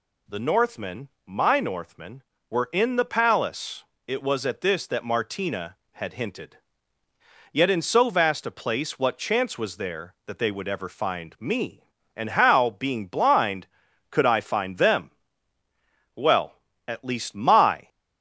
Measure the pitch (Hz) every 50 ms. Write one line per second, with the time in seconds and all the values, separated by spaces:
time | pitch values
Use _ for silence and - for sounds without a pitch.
0 | _ _ _ _ _ - 101 104 117 143 180 226 233 233 - 120 104 92 90 110
1 | 139 - _ _ _ - 92 107 147 202 269 285 220 120 95 87 82 _ _ -
2 | 80 92 113 135 _ _ _ _ _ _ 110 120 123 - - 180 220 254 254 240
3 | 240 - - 220 233 233 220 180 120 87 76 - - - - - _ _ _ _
4 | _ - 135 123 131 139 139 131 117 131 117 _ - 190 202 170 - - 127 117
5 | - 117 117 117 110 _ - - 196 170 120 92 85 82 - _ _ _ _ -
6 | 107 92 90 120 120 104 95 - 92 - _ _ _ _ _ _ _ _ _ _
7 | _ _ _ _ _ _ - - - _ - 143 165 185 196 170 - - - 233
8 | 262 247 180 180 165 156 147 - - 123 - - - 127 113 127 151 - - -
9 | 131 131 123 - - - 208 240 262 202 - - 113 98 90 101 101 90 85 80
10 | 85 92 _ _ _ - 98 - 117 107 101 98 92 98 98 92 95 90 - -
11 | 107 95 90 87 85 80 - _ 110 143 226 262 185 - - _ _ _ _ _
12 | _ _ _ - 113 110 104 185 247 262 208 135 123 120 104 _ 135 135 131 113
13 | 101 92 - 147 - 269 285 185 120 104 98 95 85 _ _ _ _ _ _ _
14 | _ _ - 156 135 123 113 110 - - 120 104 95 95 90 90 160 220 208 98
15 | 78 - _ _ _ _ _ _ _ _ _ _ _ _ _ _ _ _ _ _
16 | _ _ _ - 131 160 135 98 76 - _ _ _ _ _ _ _ - 117 -
17 | - 123 123 117 - - - 98 117 165 214 220 165 107 85 67 - _ _ _
18 | _ _ _ _